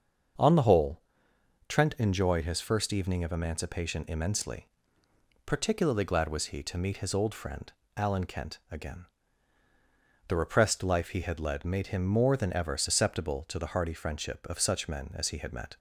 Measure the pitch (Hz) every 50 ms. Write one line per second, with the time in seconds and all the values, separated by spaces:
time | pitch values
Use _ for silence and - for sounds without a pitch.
0 | _ _ _ _ _ _ _ - 120 143 170 165 117 107 95 82 73 71 76 -
1 | _ _ _ _ _ _ _ _ _ _ _ _ _ _ - - 151 156 - -
2 | 117 104 92 95 95 90 90 85 78 85 80 - - - 113 104 - - 107 101
3 | 90 95 92 87 85 78 85 82 82 82 82 82 90 87 - 87 85 80 - 85
4 | 71 - 82 78 80 92 98 - - - 58 - - _ _ _ _ _ _ _
5 | _ _ _ _ _ _ _ _ _ - 156 - - - 220 - 190 151 120 101
6 | 98 - 90 82 78 78 78 76 - - - 71 71 - - 87 90 98 95 -
7 | - 92 - 98 104 110 - - - - 73 - - - _ _ _ _ _ -
8 | 104 104 98 95 90 - - - 62 - - - _ _ 82 76 - 73 69 87
9 | 90 _ _ _ _ _ _ _ _ _ _ _ _ _ _ _ _ _ _ _
10 | _ _ _ _ _ - 95 82 78 - - 120 110 - - - - 92 90 87
11 | 87 - - 92 80 - 85 78 78 76 71 71 - 87 92 98 95 - - 92
12 | 90 95 101 113 123 135 139 131 104 90 - 90 85 80 69 - - - - -
13 | 110 101 - - 82 78 71 67 71 - - 85 80 - - 92 85 82 80 -
14 | - 82 76 73 - - 62 - - - 85 - - - 95 - - - 78 69
15 | 65 - - 82 - - - 73 - 60 60 60 - - - _